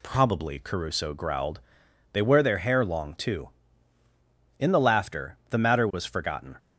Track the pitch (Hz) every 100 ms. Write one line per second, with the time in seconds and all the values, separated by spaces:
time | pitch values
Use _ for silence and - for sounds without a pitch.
0 | - 127 131 87 78 69 - 95 80 -
1 | 78 73 82 69 73 - _ _ _ _
2 | _ 101 104 143 135 98 101 131 104 82
3 | 73 76 - 90 62 _ _ _ _ _
4 | _ _ _ _ _ _ 143 190 127 107
5 | - 76 69 - _ 117 117 120 113 90
6 | - 95 80 71 64 65 _